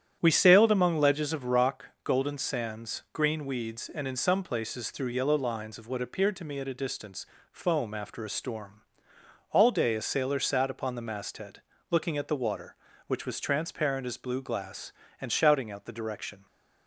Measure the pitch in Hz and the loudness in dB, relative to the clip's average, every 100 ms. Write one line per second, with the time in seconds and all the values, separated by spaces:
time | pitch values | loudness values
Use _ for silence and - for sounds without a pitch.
0 | _ _ 170 - 180 185 220 202 180 160 | _ _ 2 6 10 10 8 6 4 4
1 | 147 143 147 151 123 123 127 - - _ | 4 4 -2 -2 2 4 4 0 -20 _
2 | - 131 135 143 - 127 117 110 117 - | 0 0 0 -4 -4 -4 -4 -8 -10 -12
3 | _ - 151 156 139 127 113 113 - 214 | _ 0 0 0 -2 -2 -4 -6 -8 -6
4 | 135 131 - 190 185 117 113 127 113 - | -4 -2 2 0 0 -4 -4 -6 -10 -4
5 | 127 123 139 151 127 113 110 110 110 123 | -2 0 0 0 0 -4 -8 -12 -6 -4
6 | 123 - 196 190 156 139 135 127 135 - | -4 0 0 0 -8 -6 -6 -4 -6 -6
7 | 104 92 - - _ - 180 160 110 107 | -10 -14 -16 -20 _ -4 0 0 0 -6
8 | 104 - 107 - - 110 101 104 _ _ | -8 -8 -6 -6 -6 -6 -10 -18 _ _
9 | _ - - - _ 160 233 190 123 110 | _ -20 -20 -20 _ 4 4 4 2 0
10 | - 139 131 139 - 131 131 127 131 123 | -2 -2 -2 -2 0 0 0 -2 -4 -4
11 | 117 104 - - 101 - _ _ _ 170 | -6 -6 -8 -12 -14 -14 _ _ _ 0
12 | 170 147 143 143 117 92 90 - _ - | 0 -4 -2 0 0 -2 -8 -18 _ -20
13 | _ 131 - 117 - 143 165 - 147 135 | _ -4 -2 -6 -2 -2 -2 -2 -2 0
14 | 123 117 127 131 131 110 95 95 - _ | -4 -6 -4 -4 -2 -4 -6 -14 -16 _
15 | - _ 127 - 156 147 110 101 - 117 | -20 _ -4 4 4 4 0 -8 -10 -6
16 | 110 104 - 98 98 _ _ _ | -4 -4 -8 -12 _ _ _ _